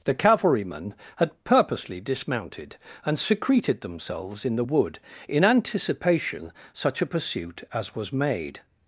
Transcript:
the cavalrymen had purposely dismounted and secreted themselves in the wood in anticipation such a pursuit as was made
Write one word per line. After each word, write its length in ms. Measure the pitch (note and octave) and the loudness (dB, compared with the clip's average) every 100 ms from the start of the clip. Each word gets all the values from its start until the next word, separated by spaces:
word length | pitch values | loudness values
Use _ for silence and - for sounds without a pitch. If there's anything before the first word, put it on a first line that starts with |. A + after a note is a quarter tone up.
the 100 | - | 0
cavalrymen 800 | C3 G#3 A3 F#3 A#2+ F#2+ D2+ G2 - - - | 4 6 6 4 2 0 -6 -8 -10 -20 -2
had 260 | E3 _ | -2 _
purposely 580 | - B3+ - G#2+ - F2+ | 4 4 4 -2 -6 -10
dismounted 760 | A2 B2+ - A#2+ F2 - D2 - - - | -6 -6 -2 -4 -4 -12 -16 -18 -20 -8
and 140 | - D3+ | -4 -2
secreted 640 | - G#3 - C4+ - A2 | 0 0 4 2 2 -2
themselves 600 | F#2+ E2+ - E2+ F#2+ G#2 | -6 -10 -8 -8 -8 -6
in 100 | C3 | -2
the 80 | A2+ | -2
wood 380 | B2 D3+ F#2 - - - - | 2 2 2 -4 -20 -20 -2
in 160 | D3 | 4
anticipation 1080 | F#3+ B3+ - F#3+ - C#3 F3 E3 - D2+ E2 - - | 6 4 2 -4 -2 -2 2 0 -2 -8 -12 -16 -20
such 280 | - C#3+ - | -4 -4 -2
a 60 | - | -2
pursuit 560 | E3 - - E2+ - - | -2 -4 -6 -8 -12 -8
as 220 | - - | -6 -6
was 180 | - G#2 | -8 -4
made 480 | C3 C#3+ G2+ D2 C#2+ _ _ | 0 0 0 -4 -10 _ _